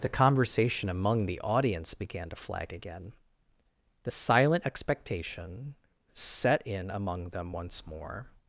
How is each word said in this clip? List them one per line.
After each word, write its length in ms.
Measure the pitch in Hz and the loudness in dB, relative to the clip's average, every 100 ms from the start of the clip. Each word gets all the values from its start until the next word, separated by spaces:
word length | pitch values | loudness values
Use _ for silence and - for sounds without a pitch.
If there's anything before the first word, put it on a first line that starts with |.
The 80 | - | -2
conversation 800 | - 135 135 120 - 120 - 101 | 4 6 6 4 4 2 2 -2
among 380 | 90 101 113 95 | 0 2 2 0
the 120 | 87 | -2
audience 520 | - 117 139 85 87 | 0 2 2 0 -2
began 360 | - - 87 82 | -2 -4 -8 -10
to 60 | |
flag 380 | 80 - 90 82 | -10 -8 -8 -8
again; 400 | 87 98 85 92 - _ _ _ _ _ _ _ _ | -10 -12 -12 -14 -18 _ _ _ _ _ _ _ _
the 60 | - | -2
silent 540 | - - 120 143 170 | 2 6 6 6 4
expectation 1080 | 135 - - 143 - 95 - - 90 95 139 139 _ _ _ | 0 -4 -2 -4 -4 -6 -6 -10 -12 -12 -12 -16 _ _ _
set 500 | - - - 123 147 - | -2 2 4 4 2 0
in 240 | 98 92 | -6 -6
among 400 | 98 98 87 87 | -4 -4 -4 -6
them 240 | 90 87 | -8 -6
once 340 | 85 90 - - | -8 -4 -6 -6
more. 420 | 78 - - 131 - | -12 -10 -10 -12 -20